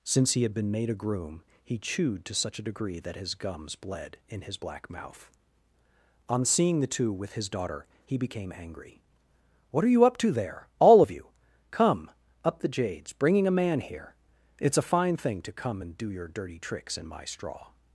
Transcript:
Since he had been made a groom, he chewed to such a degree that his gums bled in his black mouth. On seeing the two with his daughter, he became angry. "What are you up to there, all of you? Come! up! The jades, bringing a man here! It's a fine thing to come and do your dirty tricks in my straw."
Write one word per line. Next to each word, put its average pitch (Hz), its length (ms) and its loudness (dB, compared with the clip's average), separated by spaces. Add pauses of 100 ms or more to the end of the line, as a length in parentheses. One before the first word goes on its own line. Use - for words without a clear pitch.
Since - 300 2
he 123 100 2
had 107 100 -2
been 104 180 -2
made 113 180 -2
a 113 60 -2
groom, 92 480 -6 (200)
he 120 140 -6
chewed 110 480 -2
to - 80 -10
such - 260 -4
a 107 40 -12
degree 104 360 -6
that 85 160 -10
his 95 200 -8
gums 78 400 -8
bled 92 420 -12 (100)
in 101 140 -10
his 98 160 -10
black 76 320 -10
mouth. - 420 -14 (960)
On 123 160 0
seeing 175 360 2
the 135 80 2
two 117 260 0
with 98 200 -8
his 104 160 -6
daughter, 87 360 -6 (200)
he 135 120 -4
became 117 340 -6
angry. 82 500 -14 (680)
"What 151 160 2
are 247 80 4
you 233 100 8
up 247 140 6
to 226 140 2
there, 110 360 -4 (120)
all 208 220 12
of 127 120 8
you? 76 200 -12 (400)
Come! 139 380 2 (360)
up! 165 160 0
The 165 80 0
jades, 107 420 -4
bringing 190 360 4
a 185 100 2
man 175 240 2
here! - 340 -14 (420)
It's 139 200 0
a - 160 0
fine 175 240 2
thing 104 240 -4
to - 100 -12
come 104 300 -6
and 85 180 -10
do 110 140 -8
your 90 180 -8
dirty 85 300 -10
tricks - 400 -10
in 82 80 -12
my 76 180 -14
straw." - 440 -12 (280)